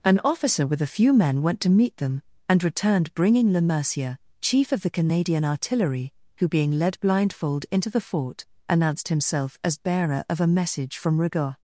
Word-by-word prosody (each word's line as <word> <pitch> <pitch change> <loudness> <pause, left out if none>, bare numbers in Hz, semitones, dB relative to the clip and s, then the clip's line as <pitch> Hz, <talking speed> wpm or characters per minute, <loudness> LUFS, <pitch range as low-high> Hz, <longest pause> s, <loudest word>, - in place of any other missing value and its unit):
An 190 0 +5
officer 280 - +1
with 150 +2 -2
a 150 - 0
few 225 - +3
men 145 - +3
went 170 +2 -1
to 185 - +2
meet 225 +6 +4
them, 135 0 -4 0.3
and 185 -1 +4
returned 175 -1 +1
bringing 215 +4 +4
Le 175 - +2
Mercier, 145 -5 -1 0.2
chief 270 +2 +2
of 270 - 0
the 180 - -2
Canadian 165 -2 0
artillery, 145 - -2 0.3
who, 180 - +1
being 150 -2 0
led 175 +2 0
blindfold 190 -7 0
into 190 +3 -1
the 240 - 0
fort, 150 - -6 0.2
announced 165 -2 +1
himself 145 -3 -1
as 170 -4 -1
bearer 175 -6 -1
of 170 - -3
a 175 - +2
message 170 -6 -1
from 160 -2 0
Rigaud. 160 -5 -2
170 Hz, 185 wpm, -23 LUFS, 150-190 Hz, 0.3 s, An